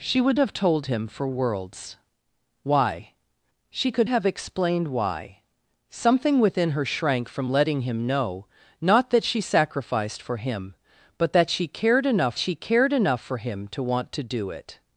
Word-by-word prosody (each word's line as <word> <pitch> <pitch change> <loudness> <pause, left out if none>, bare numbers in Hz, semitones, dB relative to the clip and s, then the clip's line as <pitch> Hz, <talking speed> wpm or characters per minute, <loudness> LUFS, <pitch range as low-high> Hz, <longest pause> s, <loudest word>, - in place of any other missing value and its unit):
She 260 - +1
would 265 +2 +3
have 275 -7 +3
told 160 -7 +1
him 110 -3 -2
for 140 +5 -6
worlds. 120 -8 -4 0.7
Why? 140 -1 0 0.6
She 260 -1 -1
could 230 0 +1
have 235 -5 +1
explained 175 -3 -1
why. 125 -3 -4 0.5
Something 260 +3 +3
within 180 -5 +2
her 145 -1 -1
shrank 130 -5 -1
from 130 -2 -5
letting 145 0 +2
him 120 -2 -3
know, 120 -8 -2 0.3
not 225 +9 +4
that 235 -2 +5
she 230 - 0
sacrificed 130 - 0
for 120 -2 -6
him, 100 -6 -6 0.4
but 165 0 -1
that 170 -2 +5
she 175 -2 0
cared 235 - +2
enough 190 - +2
she 180 -3 -1
cared 240 - +2
enough 190 - +2
for 130 +2 -6
him 105 -3 -7
to 120 +6 -6
want 125 0 -2
to 150 - -4
do 115 -6 -5
it! - - -13
145 Hz, 170 wpm, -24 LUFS, -, 0.7 s, that